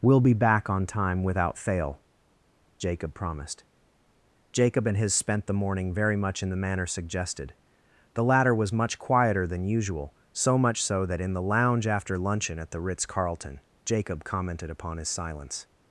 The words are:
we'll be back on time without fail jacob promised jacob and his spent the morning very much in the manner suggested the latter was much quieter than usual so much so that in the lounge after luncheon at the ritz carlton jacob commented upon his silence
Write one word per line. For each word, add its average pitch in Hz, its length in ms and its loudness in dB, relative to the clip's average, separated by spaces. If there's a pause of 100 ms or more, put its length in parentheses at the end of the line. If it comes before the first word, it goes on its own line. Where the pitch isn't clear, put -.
we'll 131 160 8
be 123 140 6
back 110 340 4
on 95 200 0
time 92 340 0
without 90 380 0
fail 82 420 -2 (800)
jacob 85 340 -4
promised 80 500 -8 (880)
jacob 123 360 2
and 101 100 0
his 104 160 2
spent 104 320 -2
the 98 80 -2
morning 95 400 -2
very 107 220 2
much 98 260 -2
in 95 80 -2
the 92 60 -2
manner 95 320 -2
suggested 87 680 -6 (640)
the 117 80 0
latter 127 320 6
was 110 180 0
much 113 240 0
quieter 113 480 2
than 90 180 -4
usual 98 520 -2 (180)
so 131 240 2
much 120 260 2
so 95 220 0
that 87 160 -2
in 95 120 -2
the 90 80 -2
lounge 113 440 2
after 101 320 -2
luncheon 98 400 -2
at 80 140 -10
the 85 100 -6
ritz 90 240 -4
carlton 85 540 -4 (260)
jacob 101 380 -2
commented 87 480 -4
upon 82 260 -8
his 80 120 -8
silence 76 580 -8 (240)